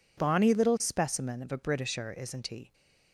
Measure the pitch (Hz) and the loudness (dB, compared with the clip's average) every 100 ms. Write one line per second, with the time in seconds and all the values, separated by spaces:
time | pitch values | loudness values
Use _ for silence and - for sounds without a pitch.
0 | _ - 151 170 220 214 226 233 - - | _ -2 2 4 6 6 4 2 0 0
1 | 156 - 127 120 127 135 - 143 127 - | 0 -2 -4 -6 -6 -4 -2 -2 -2 -4
2 | 113 - 127 131 117 117 - _ _ _ | -6 -8 -10 -8 -8 -10 -14 _ _ _
3 | _ | _